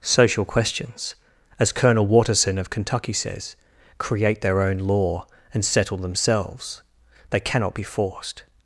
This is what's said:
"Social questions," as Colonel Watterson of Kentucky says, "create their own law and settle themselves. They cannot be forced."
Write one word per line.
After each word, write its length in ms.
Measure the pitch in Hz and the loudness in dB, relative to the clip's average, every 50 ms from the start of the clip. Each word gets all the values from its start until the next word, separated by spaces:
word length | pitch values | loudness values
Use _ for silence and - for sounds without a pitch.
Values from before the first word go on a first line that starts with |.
"Social 440 | - - - - 123 110 - - 98 | -2 2 4 4 6 4 4 -2 -4
questions," 680 | - - 117 113 - - - - 117 - - - - - _ _ _ _ _ _ _ - - | 0 0 0 0 0 -4 -6 -10 -10 -10 -12 -12 -12 -12 _ _ _ _ _ _ _ -2 0
as 120 | 117 - | 0 0
Colonel 360 | - - - 127 117 110 104 | 2 4 4 4 6 4 4
Watterson 500 | 98 110 117 117 - 104 - - 101 95 | 6 6 6 6 4 0 0 0 0 -2
of 120 | 98 92 - | -4 -4 -4
Kentucky 440 | - 110 101 - - 120 - - 104 | -6 -6 -4 -2 -4 -4 -4 -4 -6
says, 420 | - - 113 - - - - - _ _ _ _ _ _ - - | -6 -6 -6 -8 -10 -12 -16 -16 _ _ _ _ _ _ -20 -10
"create 440 | _ - - 120 101 110 107 107 - | _ -4 -2 0 2 2 2 0 0
their 200 | - 98 95 98 | 0 0 2 2
own 180 | 95 95 98 95 | 2 2 0 0
law 460 | 95 95 101 101 95 87 82 85 - _ - - _ _ - | 0 0 2 2 2 0 -2 -4 -8 _ -20 -20 _ _ -4
and 100 | 113 101 | -2 -2
settle 340 | - - - 95 - 101 | 2 2 2 2 2 -4
themselves. 840 | 92 92 90 90 - - - 113 104 92 - - 131 - - - - _ _ _ _ _ _ _ - - - | -6 -6 -6 -4 -2 0 2 0 0 -2 -6 -10 -12 -12 -14 -14 -14 _ _ _ _ _ _ _ -20 -10 -4
They 100 | - 104 | -4 -4
cannot 340 | - - - 127 104 92 - | -4 -2 -2 0 -2 -2 -4
be 100 | - 101 | -6 -10
forced." 600 | - - - 104 95 - - - - - - - _ _ _ _ | -6 -2 -2 -2 -2 -4 -10 -12 -12 -14 -14 -20 _ _ _ _